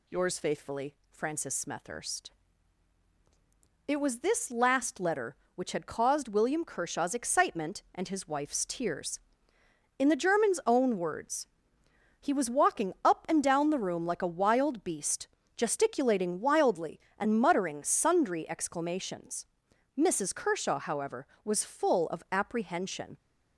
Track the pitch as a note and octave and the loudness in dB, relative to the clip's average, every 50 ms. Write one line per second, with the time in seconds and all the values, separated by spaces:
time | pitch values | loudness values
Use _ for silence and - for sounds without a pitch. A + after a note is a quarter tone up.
0 | _ _ - F3+ F3+ F3+ F3 - - D#3 D3 - - - C#3 C#3 C#3+ D3 _ _ | _ _ -4 -2 -2 -2 -2 -2 -2 -2 -2 -2 -4 -8 -8 -6 -8 -10 _ _
1 | _ _ _ - - D#3 D3+ D3 - C#3 - - - D3+ B2 - _ - D#2 D#2 | _ _ _ -8 -6 -6 -6 -6 -6 -6 -6 -6 -6 -6 -10 -10 _ -12 -14 -12
2 | - - - - _ - _ _ _ _ _ _ _ _ _ _ _ _ _ _ | -10 -10 -10 -10 _ -18 _ _ _ _ _ _ _ _ _ _ _ _ _ _
3 | _ _ _ _ _ _ _ _ _ _ _ _ _ _ _ _ _ - D4 C#4+ | _ _ _ _ _ _ _ _ _ _ _ _ _ _ _ _ _ -4 -2 0
4 | C#4+ C#4+ A#3 A#3+ - F#4 A#4 - - - B3 A#3 A#3+ B3 B3+ C4+ B3 - - - | 0 -2 -2 -2 0 0 0 0 -2 -4 0 2 2 2 2 0 -2 -4 -6 -2
5 | F#3 E3+ D#3 C#3+ A#2 A2+ - _ _ _ _ - F3+ - - E3+ E3 - - - | -2 -2 -2 -2 -6 -10 -10 _ _ _ _ -10 -8 -4 -6 -6 -6 -6 -2 2
6 | A3+ B3+ C#4+ D#4 C4 A3+ G3 G#3 A3 B3+ C#4+ E4 E4 - - - F3 D#3+ - E3+ | 2 4 2 2 -2 -2 0 0 2 2 0 -2 -4 -6 -6 -6 -6 -4 -2 -2
7 | E3 F3+ G3 A#3+ - - - F#4 F4+ - - E3 D#3 D#3 G#3 - _ _ - F3+ | -2 -2 -2 -6 -4 0 2 2 2 2 0 -6 -6 -6 -8 -10 _ _ -8 -8
8 | F#3 - G3 G3 - - D3+ C#3+ C#3+ - - - - - - - B3+ F#3+ D3 G#2+ | -6 -6 -6 -10 -6 -6 -6 -6 -6 -6 -6 -6 -6 -6 -6 -4 -4 -4 -4 -4
9 | - - - - _ _ _ _ _ _ _ _ _ _ _ _ _ _ _ _ | -6 -10 -10 -10 _ _ _ _ _ _ _ _ _ _ _ _ _ _ _ _
10 | C4+ C#4+ D#4+ B3+ E4 F#4 G4+ G#4+ A4 G4+ F#4 D4 - A#3 A#3+ B3 C4 C4 A3+ F#3 | 4 4 4 4 4 4 4 6 4 4 2 2 2 4 4 4 4 2 0 0
11 | E3+ D#3 - G#2+ - - - - - _ _ _ _ _ _ _ _ _ _ _ | -2 -4 -4 -6 -8 -8 -10 -10 -10 _ _ _ _ _ _ _ _ _ _ _
12 | _ _ _ _ - - C#4+ C#4 C4 A#3 A#3 C#4 E4 G4+ - - G#3+ F#3 - _ | _ _ _ _ -4 -2 0 0 0 0 4 4 4 4 4 0 -4 -4 -4 _
13 | - D#4+ G4+ - - - E4 D4+ C4 C#4 C4 C#4 D4 D4+ D#4 C4+ G#3 F3+ F3 E3+ | 2 2 2 2 0 2 2 4 4 4 4 4 4 2 2 2 0 -2 -2 -2
14 | E3+ E3+ F3 - F#3+ F3+ E3 F3 F3+ G#3 A3+ B3+ C#4 D#4 B3+ G3 _ F#3 E3 D3 | -2 -2 -2 -2 -2 -4 0 2 2 4 4 4 2 0 -2 -6 _ -8 -8 -4
15 | D3 - - - - _ _ _ _ _ _ - A#3+ A3 - - A4 A4 - - | -4 -4 -4 -4 -6 _ _ _ _ _ _ -4 -2 -2 2 2 2 2 2 2
16 | C#4 A#3+ G#3 F#3 F#3 F3+ F3 F3+ A3 C#4 D4 D#4+ D4+ B3 F#3+ D#3+ E3 - - _ | 2 4 4 4 2 -2 -2 -2 0 4 4 6 6 4 2 0 -6 -10 -10 _
17 | _ _ _ _ - A3 G#3+ A3 A#3+ E4 F4+ B3 F#3+ D#3+ D3 D3 C#3+ - - - | _ _ _ _ 0 2 4 6 6 6 4 4 2 -2 -6 -6 -2 -2 0 2
18 | - D4+ F4 F4+ C#4+ F#3+ F3 D#3+ D#3 - E3 - - - - F3 E3 E3+ F3 F#3 | 4 4 4 4 4 2 -2 -6 -4 -6 -8 -8 -8 -8 -6 -6 -4 -4 -4 -4
19 | - - - - - - - - - _ _ _ _ _ _ _ _ _ _ - | -6 -8 -10 -12 -12 -12 -12 -12 -12 _ _ _ _ _ _ _ _ _ _ 2
20 | D#4 F4 - - - - - - - G#4 G#4 - - - D3+ C#3 - - D#3 C#3+ | 2 2 2 0 -2 -4 -6 -4 -2 -2 -2 0 -2 -2 -2 -2 -4 -4 -4 -4
21 | C#3 C#3 B2 B2 C#3 _ _ _ _ G#3 G#3+ - - - - - - G4 C#4+ F#3+ | -4 -6 -8 -12 -12 _ _ _ _ -2 -2 -2 -2 -6 -6 -2 2 2 4 2
22 | D#3+ - - E3 - _ F#3 F#3+ G3+ _ - A#3+ G#3 - F3 F3 F#3+ F#3 - - | 2 0 -4 -10 -6 _ -2 -2 -2 _ -4 -6 -4 -4 -6 -6 -6 -6 -8 -10
23 | - - - _ _ _ _ _ _ _ _ | -10 -12 -14 _ _ _ _ _ _ _ _